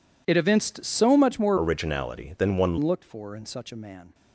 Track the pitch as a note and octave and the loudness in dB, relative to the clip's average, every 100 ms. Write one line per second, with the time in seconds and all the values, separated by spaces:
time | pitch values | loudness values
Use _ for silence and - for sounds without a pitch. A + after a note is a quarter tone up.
0 | _ _ - E3+ E3 G#3+ - - - - | _ _ 0 2 4 2 0 -10 -8 2
1 | A3+ C#4+ C4 A#3+ G#3 G3 - - D#2 C#2+ | 4 6 4 2 0 2 0 0 -2 -2
2 | B1 A#1+ B1+ D#2+ F#2+ F#2 F#2 E2+ D3+ F3+ | -4 -8 -14 0 0 4 2 2 -2 -4
3 | _ A2 G#2 G#2+ G#2+ B2+ - A2+ G#2 F#2 | _ -14 -12 -14 -12 -14 -12 -14 -14 -16
4 | F2 _ _ | -20 _ _